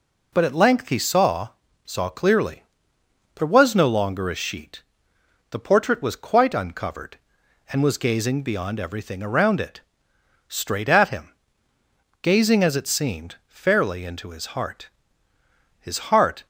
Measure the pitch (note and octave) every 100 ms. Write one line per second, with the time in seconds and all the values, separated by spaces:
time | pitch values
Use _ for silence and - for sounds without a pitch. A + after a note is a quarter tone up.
0 | _ _ _ F3+ D#3+ C#3+ A3 B3+ - A#2
1 | - F3+ F3 E2+ G#2+ _ _ _ - -
2 | F2+ - F3+ G#3+ G2 - _ _ _ _
3 | _ _ _ - D#3 A#3 C#4 G#3 C#3+ A2
4 | G2+ F#2+ F#2 E2 - F2+ - - _ _
5 | _ _ _ _ _ A2+ - G3+ - A#3+
6 | B2+ - - A3+ B3+ C#3+ F#2 - F2+ D#2
7 | D2 - _ _ _ _ _ C#3 C#3+ -
8 | B2 A2+ A2+ C#3 C3+ G2+ F#2 G#2+ E2+ G#2+
9 | - F#2+ G#2 B2+ G#3 F#3 E2+ - _ _
10 | _ _ _ _ _ - - G2+ A2 F3+
11 | G3+ F2+ D2+ _ _ _ _ _ _ _
12 | _ _ E3+ G3+ G#3+ A3 F3+ C#3 - -
13 | C#3+ E2 E2 - _ - F#3 G#3+ A#2+ F2+
14 | F2+ F2 F2+ D#2+ - C3 A2+ - - _
15 | _ _ _ _ _ _ _ _ - -
16 | - A3 A2 -